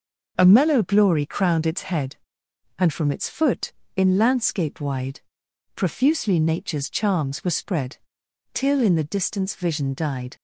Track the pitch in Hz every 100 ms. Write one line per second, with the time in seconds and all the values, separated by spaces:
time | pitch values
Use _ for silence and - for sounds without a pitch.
0 | _ _ _ - 180 214 311 277 185 202
1 | 202 160 147 - 185 165 156 156 - 170
2 | 135 - _ _ _ _ _ - 180 -
3 | 147 - - - 311 175 - _ - -
4 | 190 190 226 262 - - 160 - 143 131
5 | 131 - _ _ _ _ _ - 180 -
6 | 277 320 - 170 160 165 - 147 143 -
7 | 208 180 139 135 185 - - 170 127 -
8 | _ _ _ _ _ - 277 285 220 165
9 | 151 196 - 202 190 - 175 156 135 135
10 | 151 131 123 -